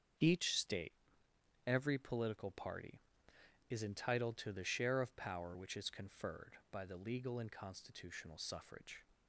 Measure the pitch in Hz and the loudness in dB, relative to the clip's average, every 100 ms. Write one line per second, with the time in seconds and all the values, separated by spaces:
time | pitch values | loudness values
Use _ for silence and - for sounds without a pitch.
0 | _ _ 160 175 - - - 98 82 _ | _ _ 8 8 4 2 2 0 -2 _
1 | _ _ _ _ _ _ - 127 143 135 | _ _ _ _ _ _ 2 4 4 0
2 | - 120 113 107 101 - 95 90 87 - | 2 2 2 0 -6 -4 -4 -4 -8 -14
3 | _ _ - - - - _ 117 107 101 | _ _ -20 -20 -20 -20 _ -2 -2 0
4 | - 120 117 113 110 95 90 - 123 131 | 2 4 2 0 -4 -2 0 2 4 4
5 | 123 - 107 90 87 90 95 107 - - | 2 -2 -4 -4 -4 -6 -6 -4 -4 -6
6 | 101 - 98 80 - - _ 101 92 90 | -10 -4 -4 -4 -12 -18 _ -6 -6 -6
7 | 104 123 127 120 113 - 98 92 - - | -2 -2 -2 -2 -4 -4 -8 -8 -12 -12
8 | 90 - 82 78 - 82 - - - - | -10 -10 -10 -8 -6 -6 -8 -14 -12 -14
9 | - _ | -16 _